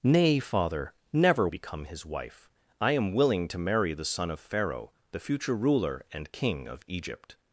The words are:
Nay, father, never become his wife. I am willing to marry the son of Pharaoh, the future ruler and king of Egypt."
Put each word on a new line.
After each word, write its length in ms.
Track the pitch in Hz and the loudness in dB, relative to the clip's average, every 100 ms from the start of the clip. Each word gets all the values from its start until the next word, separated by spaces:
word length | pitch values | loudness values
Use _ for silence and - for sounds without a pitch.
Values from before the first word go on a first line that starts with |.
Nay, 360 | 123 170 165 143 | 6 6 6 4
father, 540 | - 104 85 78 69 _ _ | 2 0 0 -2 -8 _ _
never 340 | 151 180 165 90 | 4 4 4 2
become 380 | 87 - 78 | 0 -10 -10
his 220 | 76 85 76 | -10 -12 -8
wife. 420 | 73 60 - _ _ _ _ | -8 -8 -14 _ _ _ _
I 120 | 113 | 0
am 200 | 147 101 | 2 0
willing 360 | 104 139 98 85 | 4 4 4 0
to 100 | 90 | -4
marry 340 | 87 110 92 | 0 0 0
the 120 | 78 | -2
son 260 | 78 - 87 | -6 -4 -4
of 100 | 76 | -6
Pharaoh, 520 | - 104 95 64 57 _ _ | -6 -4 -2 -4 -10 _ _
the 80 | 82 | -10
future 360 | - 143 - | -4 -4 -2
ruler 520 | 113 127 139 80 65 - | 0 2 2 0 -4 -10
and 220 | 73 76 | -10 -10
king 340 | - 127 76 60 | -4 -2 -2 -8
of 160 | 65 - | -14 -8
Egypt." 500 | 90 73 58 - - _ | -8 -8 -12 -16 -20 _